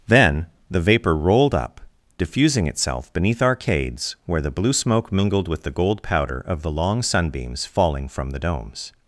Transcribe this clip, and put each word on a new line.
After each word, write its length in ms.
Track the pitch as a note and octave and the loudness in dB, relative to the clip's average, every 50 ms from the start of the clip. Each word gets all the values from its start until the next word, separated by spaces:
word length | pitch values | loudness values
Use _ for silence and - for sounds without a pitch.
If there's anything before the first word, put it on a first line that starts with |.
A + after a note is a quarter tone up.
| _ | _
Then 400 | - A2 C3 B2 D#2+ C#2+ D2+ D#2+ - _ _ _ _ | 6 6 8 8 6 4 2 -4 -6 _ _ _ _
the 120 | F#2 F#2 | -2 0
vapor 340 | E2 G2+ A2 A#2 - F#2 D#2+ | 4 4 4 4 4 0 0
rolled 400 | D#2 D2+ F2+ G#2 B2 C#3+ C#3+ A2+ | 2 4 4 4 4 4 4 2
up, 260 | D#2 A#1+ - _ - - - _ _ _ _ _ | -2 -2 -4 _ -16 -20 -20 _ _ _ _ _
diffusing 500 | - F2+ - - A#2 C#3+ D#3 C#3 A#2+ E2+ | -6 -6 -4 0 2 2 2 2 0 0
itself 460 | C#2+ - - - - C2 B1 B1 _ _ | 0 -2 -4 -4 -4 -4 -6 -8 _ _
beneath 280 | F2+ F2 G#2+ A#2 - | 0 0 0 0 2
arcades 760 | C3 B2+ B2+ - - - G2 D2 C2 B1+ A#1 - - - - _ _ | 0 0 0 0 -2 -2 0 0 -2 -4 -6 -8 -10 -10 -10 _ _
where 160 | - E2+ D#2 | -2 -2 -2
the 100 | C#2+ D2 | -2 -2
blue 220 | C#2 - F#2+ B2 C3+ | -2 0 0 0 0
smoke 380 | - - B2 A2+ A2+ A2+ - | 0 0 2 0 0 0 0
mingled 360 | F#2+ G2 G2 G#2 G2 G2 F#2 | 0 0 2 2 0 0 0
with 160 | E2+ D#2+ - - | -2 -4 -4 -6
the 80 | - | -6
gold 320 | - - F2+ G2 G#2+ G2+ - | -2 0 0 0 0 -2 -2
powder 400 | - - D#2 D2 C#2+ B1+ C2 - | -2 0 0 0 -2 -4 -8 -4
of 160 | - F#2 D2+ | -6 -6 -4
the 100 | D#2 E2 | -4 -4
long 300 | D2+ D2+ E2+ F#2+ G#2+ B2 | -2 -2 -2 0 0 -2
sunbeams 640 | A#2 - - F#2+ E2+ D#2+ C#2 C2+ B1 B1 A#1+ - - | -2 0 0 0 0 0 -4 -6 -8 -8 -8 -10 -10
falling 440 | - _ G#2 F#2 E2 D2 C#2 C#2 C2+ | -4 _ 2 2 2 0 -2 -6 -8
from 220 | - - C#2 C2+ | -8 -8 -8 -6
the 80 | C2+ C2+ | -6 -4
domes. 520 | C#2+ F2 E2+ C2 A1 G#1+ - - - - _ _ _ | -4 -2 -4 -4 -8 -12 -14 -14 -16 -16 _ _ _